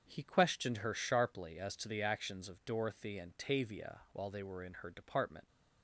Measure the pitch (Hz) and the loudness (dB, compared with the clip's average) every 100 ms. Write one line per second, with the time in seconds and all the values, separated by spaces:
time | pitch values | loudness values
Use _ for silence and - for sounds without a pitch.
0 | - - - - 175 - 127 107 107 98 | -10 -10 2 6 6 6 0 0 0 -2
1 | - 123 120 - 85 82 98 - 110 107 | 4 6 4 2 -8 -4 -6 -6 -4 0
2 | 104 107 - 95 92 87 - 113 110 - | 2 0 -2 -6 -10 -10 -2 0 0 -2
3 | 110 101 87 - - 139 113 95 - - | -6 -6 -8 -10 0 2 2 -4 -8 -12
4 | - - 101 101 98 92 90 92 87 87 | -12 -6 -4 -4 -6 -6 -8 -10 -12 -12
5 | - 139 113 76 - _ _ _ | -2 0 0 -6 -18 _ _ _